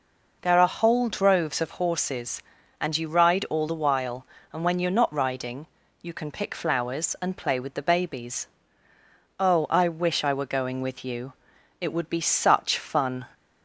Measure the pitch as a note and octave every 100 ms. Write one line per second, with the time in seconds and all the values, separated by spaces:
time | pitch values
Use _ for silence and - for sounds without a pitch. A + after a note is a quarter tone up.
0 | _ _ _ _ F3+ F3 F3+ - A3+ B3
1 | A#3+ - G3 F#3+ D#3 - D#3+ - F3+ E3
2 | - B2+ A#2+ - _ _ _ _ D3+ D#3
3 | D#3+ E3 E3+ F#3 - D#3 D#3 E3 D3+ C3+
4 | B2+ B2 - - _ D#3+ E3+ F3+ F3+ G3
5 | B3 D3+ C3 B2+ A#2+ B2+ D#3 _ _ _
6 | - - D3+ - - - E3+ C3 B2 C3+
7 | - - F3+ F#3 D#3 C3 C3 D3+ C#3+ F3
8 | F3+ B2+ A#2+ - - _ _ _ _ _
9 | _ _ _ - F#3+ E3+ D3+ F3 F3 D#3+
10 | E3+ - C#3+ C#3 C3+ C3+ C3 C3 C3 C3
11 | C3 A#2+ C3 - _ _ _ _ E3+ E3
12 | E3 E3+ - - G3+ C#3+ - - - D#3
13 | C3 B2+ B2+ _ _ _